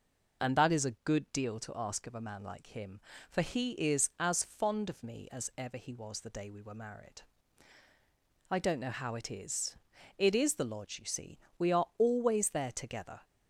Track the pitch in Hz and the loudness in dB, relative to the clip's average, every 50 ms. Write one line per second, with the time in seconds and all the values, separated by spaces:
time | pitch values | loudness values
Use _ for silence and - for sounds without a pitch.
0 | _ _ _ _ _ _ _ _ 131 131 131 143 151 165 165 151 135 135 113 _ | _ _ _ _ _ _ _ _ 0 4 6 8 8 8 6 4 2 0 -2 _
1 | _ 151 156 151 143 _ - 139 131 120 107 113 - - - 113 117 104 101 - | _ 4 4 4 2 _ -2 0 0 0 -2 -4 -8 -8 -6 -4 -4 -2 -4 -4
2 | - 120 123 113 113 107 104 98 101 98 95 - - - - 117 104 95 95 98 | -6 -6 -8 -8 -8 -6 -8 -8 -8 -10 -10 -10 -14 -12 -10 -10 -8 -8 -12 -16
3 | _ - - - - - - 185 165 - - 247 247 247 220 - 160 151 147 139 | _ -20 -20 -20 -20 -4 -2 -2 -2 0 -2 -2 -2 -2 -2 0 2 2 4 4
4 | - - _ - 165 180 175 - - - - - 220 214 214 214 208 185 - - | 2 0 _ 0 0 2 2 0 -2 -4 -2 0 0 0 2 0 -2 -4 -6 -8
5 | - 117 117 107 101 - - 127 117 - _ - 131 123 - 120 - 135 123 120 | -10 -10 -10 -10 -12 -10 -8 -8 -8 -8 _ -8 -8 -8 -8 -10 -10 -10 -12 -10
6 | 110 107 104 - - 113 - 110 101 104 104 104 104 107 104 110 113 107 101 107 | -10 -10 -10 -10 -10 -8 -10 -8 -10 -10 -12 -12 -12 -12 -12 -10 -10 -12 -12 -14
7 | - - - - - _ _ _ _ _ _ _ - - - - - - _ _ | -16 -18 -20 -20 -20 _ _ _ _ _ _ _ -20 -20 -20 -20 -20 -20 _ _
8 | _ _ _ _ _ _ _ _ _ _ 190 185 180 196 165 127 117 127 - - | _ _ _ _ _ _ _ _ _ _ -2 0 2 0 0 0 -2 -4 -4 -4
9 | 135 120 113 117 - - 117 98 - 156 - - - - - - _ _ _ - | -4 -4 -4 -6 -6 -8 -8 -8 -6 -6 -4 -4 -4 -6 -8 -12 _ _ _ -20
10 | - - _ - 196 196 190 226 285 294 - - 139 113 107 107 101 - - - | -20 -20 _ 4 4 6 6 6 4 2 2 0 -2 -4 -4 -8 -8 -10 -12 -10
11 | 110 - - - - - - - - _ _ _ 175 175 175 175 175 - _ - | -6 -6 -6 -6 -8 -12 -16 -18 -20 _ _ _ 2 4 4 4 4 2 _ 4
12 | 226 240 240 247 233 240 220 214 196 - - 151 139 123 - - - 123 - 110 | 6 6 6 4 4 4 4 4 2 2 2 0 -2 -2 -4 -8 -8 -8 -8 -10
13 | 92 - 113 - - _ _ _ _ | -8 -10 -14 -16 -16 _ _ _ _